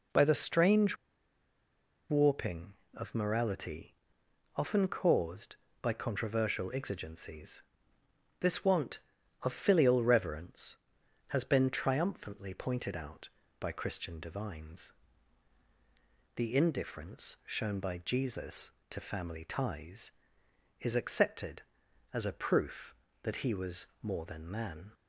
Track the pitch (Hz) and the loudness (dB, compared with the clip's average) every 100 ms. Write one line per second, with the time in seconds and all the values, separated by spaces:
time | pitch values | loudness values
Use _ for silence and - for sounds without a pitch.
0 | _ 147 147 147 - - 180 214 202 - | _ 4 6 4 2 4 6 6 4 0
1 | _ _ _ _ _ _ _ _ _ _ | _ _ _ _ _ _ _ _ _ _
2 | _ 147 147 139 104 85 92 - _ - | _ 4 4 4 -4 -6 -10 -18 _ -10
3 | 110 113 104 113 117 95 - 80 - _ | -4 0 0 2 0 -2 -6 -8 -12 _
4 | _ _ _ _ _ - 147 202 190 - | _ _ _ _ _ -4 0 2 0 2
5 | 180 123 85 98 - - _ _ 117 110 | 4 4 2 -6 -12 -16 _ _ -4 -2
6 | - 104 110 110 107 - 92 135 - 92 | -4 -2 -2 0 0 -2 -4 -4 -4 -6
7 | 80 80 - 78 - - _ _ _ _ | -6 -10 -10 -12 -14 -16 _ _ _ _
8 | _ _ _ _ 180 - 196 180 123 - | _ _ _ _ 0 2 4 2 0 -8
9 | _ _ _ _ - - - 185 127 127 | _ _ _ _ -4 0 4 8 8 6
10 | 117 120 85 76 87 - - - _ _ | 6 4 4 -6 -10 -12 -14 -14 _ _
11 | _ _ _ 135 - 135 131 - - 135 | _ _ _ -2 4 4 4 2 2 2
12 | 185 - - 101 98 92 - 123 - 87 | 0 -2 -10 -8 -10 -6 -4 -2 -2 -4
13 | 76 78 - _ _ _ 90 - 101 - | -8 -12 -18 _ _ _ -6 -4 -6 -6
14 | - 82 82 95 107 80 78 80 - _ | -8 -8 -8 -6 -6 -8 -12 -14 -14 _
15 | _ _ _ _ _ _ _ _ _ _ | _ _ _ _ _ _ _ _ _ _
16 | _ _ _ - 117 127 165 135 - - | _ _ _ -4 0 4 4 2 -6 -10
17 | 82 113 - - - - 110 101 92 90 | -12 -10 -10 -10 -10 -4 -2 -2 -2 -4
18 | - 127 131 98 71 - - _ _ - | -2 -2 -2 -4 -8 -8 -10 _ _ -10
19 | - 98 87 82 82 - 127 78 78 104 | -6 -4 -4 -6 -6 -2 -2 -4 -10 -12
20 | - _ _ _ _ _ _ _ 123 117 | -12 _ _ _ _ _ _ _ -2 -2
21 | - - 202 - 82 73 - _ _ _ | -2 2 2 2 -10 -10 -20 _ _ _
22 | _ 123 104 - - 160 73 - - - | _ -2 -2 -4 2 2 2 -10 -18 -20
23 | _ _ - - 131 98 92 87 - _ | _ _ -6 -2 -2 -2 -4 -6 -8 _
24 | 107 92 80 80 82 104 110 78 98 - | -6 -6 -6 -10 -8 -4 -6 -8 -14 -18